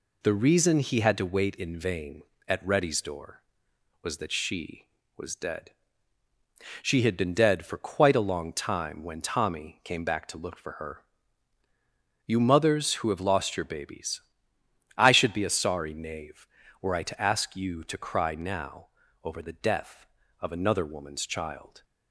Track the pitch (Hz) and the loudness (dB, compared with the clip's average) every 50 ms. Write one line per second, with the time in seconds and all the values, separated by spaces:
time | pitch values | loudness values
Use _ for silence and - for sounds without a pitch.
0 | _ _ _ _ - 107 104 101 113 143 170 175 160 175 160 151 131 - 131 117 | _ _ _ _ 2 2 2 4 4 6 6 6 6 4 4 2 2 2 0 4
1 | 104 110 101 - 101 87 92 98 98 101 - - 95 82 85 82 82 92 90 82 | 4 4 4 4 -2 0 2 0 0 0 -2 -4 -8 -8 -6 -4 -4 -4 -4 -4
2 | 76 71 71 - - _ _ _ _ - 95 92 - 92 98 98 90 82 73 - | -6 -10 -12 -16 -20 _ _ _ _ -4 -4 -2 2 2 2 2 2 0 -4 -4
3 | - 78 73 71 - - - - _ _ _ _ _ _ _ _ _ _ _ _ | -4 -4 -10 -10 -14 -18 -20 -20 _ _ _ _ _ _ _ _ _ _ _ _
4 | - 85 76 - 78 - - - - - - 87 76 - - - - _ _ _ | -6 -6 -6 -6 -6 -4 -4 -4 -2 -2 -4 -4 -6 -8 -14 -18 -20 _ _ _
5 | _ _ _ - - - - _ - 87 80 82 - - _ _ _ _ _ _ | _ _ _ -14 -10 -10 -8 _ -6 -6 -6 -8 -12 -18 _ _ _ _ _ _
6 | _ _ _ _ _ _ _ _ _ _ _ _ - - - - - - - 131 | _ _ _ _ _ _ _ _ _ _ _ _ -18 -16 -16 -6 -2 2 2 4
7 | 113 117 92 - 98 90 87 87 113 107 95 90 - - 85 - - - - - | 4 4 2 2 -2 -2 4 4 6 4 4 2 -2 -10 -10 -10 -10 -12 2 6
8 | 156 143 131 123 104 98 92 87 82 82 - - - - 101 87 82 78 78 76 | 6 6 6 4 0 0 -2 -2 -4 -6 -6 -6 -4 -2 -2 -4 -4 -6 -10 -10
9 | 80 85 80 80 - - - 127 113 98 82 78 76 78 - _ _ - 87 82 | -10 -10 -8 -8 -8 -4 0 0 0 0 -2 -6 -10 -16 -20 _ _ -8 -8 -4
10 | 85 82 80 78 - - - 82 82 87 - - _ 78 73 - 78 73 71 - | -2 -2 -4 -4 -6 -10 -14 -10 -10 -12 -12 -12 _ -14 -10 -10 -10 -10 -12 -14
11 | _ _ _ _ _ _ _ _ _ _ _ _ _ _ _ _ _ _ _ _ | _ _ _ _ _ _ _ _ _ _ _ _ _ _ _ _ _ _ _ _
12 | _ _ _ _ _ - 113 117 120 120 135 151 151 156 151 151 143 - - - | _ _ _ _ _ 0 2 2 6 6 6 6 6 4 2 2 0 -2 -2 0
13 | - 110 98 85 92 101 95 95 - - - - 82 - 82 76 71 - - - | 0 0 0 0 2 2 4 4 2 0 -6 -6 -6 -6 -8 -10 -10 -12 -16 -12
14 | - - - - _ _ _ _ _ _ _ _ _ _ _ _ _ _ _ - | -10 -10 -10 -10 _ _ _ _ _ _ _ _ _ _ _ _ _ _ _ 6
15 | 107 131 123 - - 117 - 107 98 92 - - - 104 92 87 80 78 78 80 | 8 8 8 8 4 4 0 -2 -2 0 -2 0 0 0 0 0 -4 -6 -8 -8
16 | 80 80 80 78 76 76 - - - _ _ _ - - - _ - 95 90 85 | -10 -10 -10 -10 -12 -16 -18 -20 -20 _ _ _ -20 -20 -20 _ -2 -2 -2 0
17 | 85 - - - 107 98 110 - - - - 95 95 95 87 82 78 - - - | -2 -4 -4 0 2 2 2 2 -2 -6 -6 -6 -4 -4 -4 -6 -8 -10 -10 -10
18 | - - - 101 85 80 80 78 85 92 98 85 73 69 69 67 - _ _ _ | -10 -2 0 0 0 0 -2 -4 -6 -4 -4 -4 -6 -8 -12 -16 -20 _ _ _
19 | _ _ _ _ _ 82 82 82 80 82 78 _ - 113 101 78 - - - - | _ _ _ _ _ -8 -8 -8 -10 -10 -12 _ 0 0 0 0 -2 -10 -20 -20
20 | - _ _ _ _ _ _ _ - 87 85 87 92 104 107 95 82 76 78 73 | -20 _ _ _ _ _ _ _ -6 -6 -4 0 2 2 2 2 0 -4 -8 -12
21 | 71 71 71 69 - - - 90 82 80 71 - - - _ - _ _ _ _ | -14 -12 -8 -8 -8 -6 -4 -6 -6 -6 -8 -10 -16 -20 _ -20 _ _ _ _
22 | _ _ | _ _